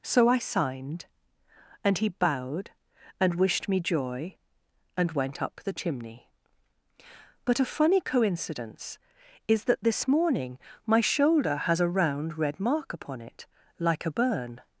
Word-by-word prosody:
So 240 Hz, -2 st, +5 dB
I 250 Hz, +1 st, +5 dB
signed, 135 Hz, -, -3 dB, 0.8 s
and 200 Hz, -3 st, +3 dB
he 215 Hz, 0 st, +1 dB
bowed 165 Hz, -3 st, -2 dB, 0.5 s
and 185 Hz, -2 st, +3 dB
wished 185 Hz, +2 st, +2 dB
me 190 Hz, -1 st, +2 dB
joy 155 Hz, -1 st, -3 dB, 0.6 s
and 175 Hz, -2 st, +1 dB
went 135 Hz, -2 st, -2 dB
up -, -, -6 dB
the 195 Hz, -, -3 dB
chimney. 120 Hz, -10 st, -7 dB, 1.1 s
But 245 Hz, -1 st, +2 dB
a 265 Hz, -, +4 dB
funny 320 Hz, +8 st, +3 dB
coincidence 170 Hz, -, -2 dB, 0.5 s
is 220 Hz, -1 st, +3 dB
that 245 Hz, -, +3 dB
this 230 Hz, +3 st, +1 dB
morning 265 Hz, -, +1 dB, 0.3 s
my 225 Hz, +1 st, +5 dB
shoulder 285 Hz, -, +3 dB
has 165 Hz, +3 st, +1 dB
a 175 Hz, -1 st, +3 dB
round 160 Hz, -3 st, 0 dB
red 150 Hz, -2 st, -1 dB
mark 270 Hz, -, -1 dB
upon 135 Hz, -7 st, -9 dB
it 115 Hz, -, -15 dB, 0.3 s
like 170 Hz, -1 st, 0 dB
a -, -, -1 dB
burn." 145 Hz, -, -1 dB
175 Hz, 140 wpm, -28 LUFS, 145-230 Hz, 1.1 s, So